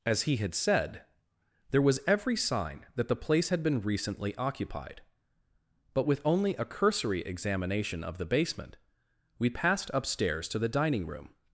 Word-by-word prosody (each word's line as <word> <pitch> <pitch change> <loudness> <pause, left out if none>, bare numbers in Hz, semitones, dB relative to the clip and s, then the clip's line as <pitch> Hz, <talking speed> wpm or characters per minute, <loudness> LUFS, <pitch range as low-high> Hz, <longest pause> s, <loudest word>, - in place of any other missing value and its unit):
As 110 -2 +3
he 145 -4 +1
had 100 -6 -3
said, - - +1 0.7
there 140 - +5
was 140 -1 +5
every 205 +6 +3
sign 240 +2 -1
that - - -1
the - - +2
place 160 +2 +2
had 180 -2 0
been 145 -8 +1
recently 100 0 -3
occupied, 125 - -6 0.9
but 135 0 +1
with 145 -1 +2
only 185 +5 +3
a - - -3
cursory 200 - +1
examination 95 -1 -3
of 80 +3 -8
the 90 - -5
basement - - -1 0.6
we 120 +1 +2
passed 190 +10 +1
upstairs 80 - 0
to 110 - -2
the 115 - +1
dining 140 - +1
room. 75 - -12
120 Hz, 160 wpm, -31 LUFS, 100-155 Hz, 0.9 s, there